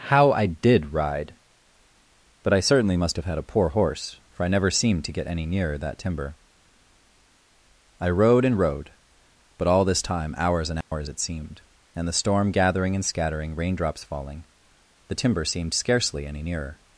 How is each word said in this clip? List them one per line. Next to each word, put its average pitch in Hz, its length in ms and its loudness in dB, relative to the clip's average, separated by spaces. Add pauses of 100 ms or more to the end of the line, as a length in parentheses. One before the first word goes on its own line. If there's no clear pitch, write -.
How 139 260 6
I 107 120 2
did 85 460 2
ride! 73 440 -2 (1080)
But 101 80 2
I 98 80 4
certainly 101 380 4
must 87 180 0
have 80 80 -6
had 80 140 -4
a 76 60 -6
poor 92 260 0
horse, 78 500 -2 (100)
for - 140 -6
I 90 60 0
never 95 200 2
seemed 92 360 0
to - 80 -8
get 80 140 -6
any 82 180 -6
nearer 82 320 -2
that 73 220 -8
timber. 73 360 -6 (1700)
I 87 80 0
rode 113 340 6
and 127 160 2
rode, 73 320 0 (680)
but 85 120 0
all 95 160 6
this 92 160 2
time, 80 360 -6
hours 82 320 0
and 80 80 -4
hours 76 320 -6
it 73 120 -12
seemed, 80 420 -10 (340)
and 85 140 -4
the 82 40 -4
storm 101 400 0
gathering 92 420 2
and 95 100 -2
scattering 78 500 -4
raindrops 82 480 -2
falling, 71 420 -10 (640)
the - 60 -6
timber 90 300 0
seemed 82 300 -4
scarcely 113 500 -2
any 73 180 -10
nearer. 80 360 -6 (180)